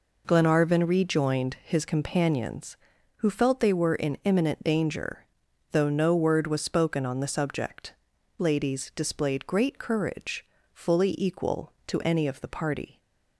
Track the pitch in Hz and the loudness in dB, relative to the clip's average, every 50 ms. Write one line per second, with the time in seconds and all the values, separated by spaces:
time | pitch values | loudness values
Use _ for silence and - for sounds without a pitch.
0 | _ _ _ _ _ - 175 165 165 160 160 165 170 165 175 170 170 165 180 185 | _ _ _ _ _ 4 4 6 6 6 6 4 4 4 4 2 2 2 2 0
1 | 190 180 - 156 139 135 131 131 127 131 - - _ - - 160 - - - 151 | 0 2 0 0 2 2 0 0 -2 -2 -6 -8 _ -2 -2 -2 -2 0 -2 -2
2 | 147 - - 180 170 165 156 127 107 76 55 - - - - _ _ _ _ _ | -2 0 0 2 2 2 2 0 -2 -6 -8 -10 -12 -16 -18 _ _ _ _ _
3 | _ _ _ _ - 208 - - 240 254 262 - 233 208 190 175 170 165 165 - | _ _ _ _ -2 -2 2 2 2 2 2 2 2 2 2 2 0 0 0 0
4 | - 147 143 - _ 202 190 180 165 156 - _ - 165 156 160 160 156 151 - | -2 -4 -4 -2 _ 2 2 4 2 2 -2 _ 0 0 0 2 0 -2 -2 -4
5 | - - - - _ _ _ _ _ _ _ _ _ _ - 156 147 147 147 147 | -8 -8 -10 -12 _ _ _ _ _ _ _ _ _ _ 0 0 0 2 2 2
6 | 156 165 175 170 160 160 160 156 156 160 151 147 - - - 170 165 156 - 143 | 2 2 2 2 2 2 2 0 0 -2 -4 -4 -4 -2 0 0 0 0 0 -4
7 | 131 127 127 131 139 139 - - 143 139 - - 120 - - - - - - _ | -4 -2 -4 -4 -4 -4 -2 -4 -4 -4 -4 -6 -6 -8 -8 -14 -20 -20 -20 _
8 | _ _ _ _ _ _ _ - 180 160 147 143 143 139 135 131 - - _ - | _ _ _ _ _ _ _ -2 0 0 0 0 0 -2 -4 -6 -8 -10 _ -6
9 | 156 - - - 151 139 135 139 - - 180 190 247 277 - _ - - 226 214 | -6 -6 -4 -2 -2 -2 -2 -4 -4 -2 0 0 0 0 -2 _ -6 -4 -2 -2
10 | 180 - - - - - - - - _ _ _ _ _ _ - - - 170 170 | -2 -4 -6 -8 -10 -10 -12 -12 -14 _ _ _ _ _ _ -6 0 2 2 4
11 | 190 196 - - 196 185 - - - - - - - - _ _ _ - - - | 4 0 0 0 -2 -2 -2 -2 -4 -4 -4 -4 -6 -14 _ _ _ -6 -6 -2
12 | - 165 170 165 151 139 131 - - 147 - - 165 156 143 - - - - _ | 0 0 0 2 0 -2 -4 -6 -12 -12 -8 -6 -4 -4 -4 -4 -8 -12 -14 _
13 | _ _ _ _ _ _ _ | _ _ _ _ _ _ _